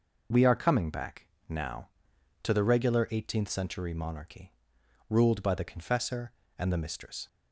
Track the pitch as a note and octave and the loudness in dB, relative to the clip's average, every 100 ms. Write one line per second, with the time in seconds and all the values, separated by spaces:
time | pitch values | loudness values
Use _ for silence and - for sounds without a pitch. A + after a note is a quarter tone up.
0 | _ _ _ A#2+ B2+ A#2+ - C3 E2 D#2 | _ _ _ 4 6 4 2 2 0 -6
1 | C2+ - _ _ - D#2 C#2 A#1 - _ | -10 -12 _ _ -8 -6 -4 -8 -14 _
2 | _ _ _ _ - G#2 G#2 A#2+ A#2+ A#2 | _ _ _ _ -2 2 4 2 2 0
3 | A2+ A2+ - A2+ G2+ - F#2 - F2+ E2 | 0 -4 -2 -2 -2 -2 -4 -4 -4 -4
4 | E2 D#2 D2 - F#2 _ _ _ _ _ | -6 -8 -12 -18 -20 _ _ _ _ _
5 | _ G#2+ A#2 G#2+ G2+ F#2 F2 E2 - B2 | _ 4 4 4 0 0 -4 -8 -2 -2
6 | - B2 A#2+ _ _ - F#2 F2 D#2 - | -2 -6 -8 _ _ -4 0 0 -2 -8
7 | - - - _ _ | -10 -14 -14 _ _